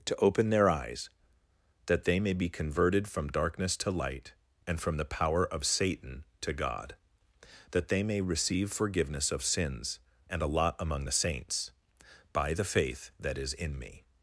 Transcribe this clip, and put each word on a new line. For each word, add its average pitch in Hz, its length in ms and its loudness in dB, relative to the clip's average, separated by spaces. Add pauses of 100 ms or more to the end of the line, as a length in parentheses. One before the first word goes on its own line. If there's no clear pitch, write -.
To - 120 0
open 101 320 6
their 104 200 8
eyes, 62 400 -2 (760)
that 85 200 2
they 90 140 4
may 101 140 2
be 90 160 0
converted 90 580 2
from 73 220 -4
darkness 82 480 -2
to - 140 -2
light 67 420 -6 (340)
and 82 120 -2
from 80 180 -2
the 76 80 -2
power 82 400 2
of - 200 -6
Satan 67 600 -2 (160)
to - 120 -4
God, 62 420 -6 (760)
that 87 160 0
they 98 160 2
may 104 180 0
receive 92 500 0
forgiveness 80 600 0
of 71 120 -4
sins 69 560 -2 (300)
and 82 120 -4
a 78 60 0
lot 80 320 2
among 71 280 -2
the 69 60 -4
saints, - 600 -4 (600)
by 76 200 0
the 95 120 0
faith 69 540 -2
that 67 180 -4
is 69 160 -6
in 73 260 -6
me. - 240 -14 (200)